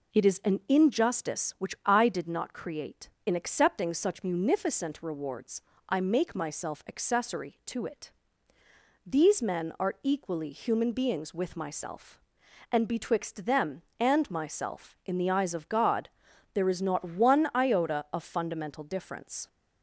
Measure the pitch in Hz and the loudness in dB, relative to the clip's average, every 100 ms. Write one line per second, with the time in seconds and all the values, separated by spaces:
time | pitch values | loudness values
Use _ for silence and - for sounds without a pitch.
0 | _ 214 196 180 208 190 - 277 311 214 | _ 4 4 4 0 0 4 6 6 6
1 | 220 202 - 110 - - 190 - - 202 | 0 0 -4 -2 -4 -4 -8 -4 4 6
2 | 240 180 170 165 - - 180 156 139 - | 6 2 -4 -6 -6 -10 -8 -8 -8 -12
3 | - _ - 175 - - 302 - 170 165 | -20 _ -4 -2 -2 2 2 2 -4 -2
4 | 190 - 185 175 202 403 320 - 269 147 | -4 -4 -4 0 2 2 0 -2 -4 -8
5 | 165 143 139 120 - - _ _ - 190 | -8 -6 -6 -8 -10 -14 _ _ -4 -2
6 | 185 233 339 196 160 - 160 151 - - | 0 0 0 -4 -6 -4 -6 -8 -12 -6
7 | - 240 - 160 143 _ - 254 196 - | -2 -2 -2 -8 -10 _ -10 -6 -8 -10
8 | - _ _ _ _ _ _ _ _ _ | -20 _ _ _ _ _ _ _ _ _
9 | 185 269 359 403 220 170 165 - 190 - | -2 6 6 6 0 -2 -4 -2 -2 0
10 | 269 285 - 170 156 - - 226 233 226 | -2 -2 -2 -4 -4 -6 -2 0 2 0
11 | 262 165 156 165 180 170 147 - - - | -2 -2 -4 -6 -6 -6 -6 -6 -8 -12
12 | - - _ _ _ - - 233 220 226 | -16 -20 _ _ _ -20 -2 0 0 -4
13 | - 220 - - 185 269 160 143 _ _ | 0 0 0 -8 0 0 0 -6 _ _
14 | 240 302 294 165 151 - 120 - - _ | 2 2 0 -4 -4 -4 -6 -6 -16 _
15 | - 180 180 190 185 165 - 220 214 113 | -4 -2 2 2 0 -4 -2 2 2 0
16 | - _ _ _ _ - 190 180 190 185 | -4 _ _ _ _ 0 0 0 0 0
17 | 175 170 240 285 311 247 262 196 160 151 | -2 2 4 6 4 0 2 2 0 -2
18 | - 170 - 175 170 160 151 147 151 185 | -4 -8 -4 -4 -2 -4 -6 -10 -8 -8
19 | - - - - - _ _ _ | -8 -14 -10 -10 -12 _ _ _